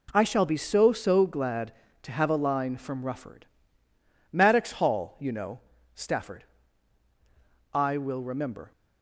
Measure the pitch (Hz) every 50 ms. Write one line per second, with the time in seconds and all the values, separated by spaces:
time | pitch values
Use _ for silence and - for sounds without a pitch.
0 | _ - - 202 220 - - 220 185 156 160 147 - - - 202 220 233 233 -
1 | - 190 180 190 196 175 151 147 131 127 117 117 117 113 - _ _ _ _ _
2 | - - 117 139 156 151 160 151 143 139 139 135 131 131 127 123 - - 139 131
3 | 127 131 120 - - - - - - _ _ _ _ _ _ _ _ _ _ _
4 | _ _ _ _ _ _ - 170 190 208 226 240 226 - - - 180 143 113 98
5 | 87 - - _ 139 135 113 107 98 90 117 120 _ _ _ _ _ _ _ -
6 | - - 160 117 - - 92 - - _ _ _ _ _ _ _ _ _ _ _
7 | _ _ _ _ _ _ _ _ _ _ _ _ _ _ - 143 143 139 143 147
8 | 139 135 131 131 123 127 127 139 151 131 107 - 78 - _ _ _ _ _ _